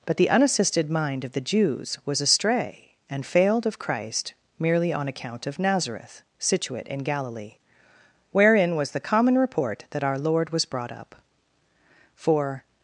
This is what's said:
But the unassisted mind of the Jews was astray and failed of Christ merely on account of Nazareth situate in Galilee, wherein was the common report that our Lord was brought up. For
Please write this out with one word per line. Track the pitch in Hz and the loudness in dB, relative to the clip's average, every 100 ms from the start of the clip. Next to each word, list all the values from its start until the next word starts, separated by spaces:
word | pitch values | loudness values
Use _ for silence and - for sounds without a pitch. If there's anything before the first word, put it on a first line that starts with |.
But | - 165 | -4 2
the | 180 | 4
unassisted | 208 269 - 196 170 151 | 4 4 2 0 0 0
mind | 160 151 135 | 0 -2 -4
of | 127 | -4
the | 135 | -6
Jews | 127 214 190 117 - - - | -2 2 2 0 -8 -8 -4
was | 139 | -2
astray | 143 - 202 240 113 - _ _ _ | 0 2 2 0 -4 -10 _ _ _
and | 139 131 | -8 2
failed | 175 190 233 226 | 4 4 2 0
of | - | -4
Christ | - 123 110 - - _ _ _ | -4 -4 -4 -6 -8 _ _ _
merely | 160 170 170 | 0 2 2
on | 147 139 | -2 -4
account | - 127 120 143 | -6 -10 -8 -8
of | 143 | -2
Nazareth | 190 190 127 107 - - _ _ | 0 0 -2 -8 -12 -20 _ _
situate | - 190 - 120 - | -2 -2 -2 -8 -8
in | 139 | -6
Galilee, | 135 143 131 117 107 _ _ _ _ _ _ _ _ | -4 -4 -4 -8 -12 _ _ _ _ _ _ _ _
wherein | 196 208 220 175 165 | 4 6 6 4 0
was | 143 | -2
the | 143 | -4
common | - 214 247 254 | 0 2 4 4
report | 262 - 123 104 - | 2 0 -2 -4 -8
that | 147 | -4
our | 139 135 | -2 -2
Lord | 151 165 165 | 0 0 0
was | 165 - | -2 -4
brought | 131 120 | -6 -8
up. | 117 117 - _ _ _ _ _ _ _ _ _ _ | -12 -16 -20 _ _ _ _ _ _ _ _ _ _
For | - 156 139 135 _ _ | 0 2 0 -6 _ _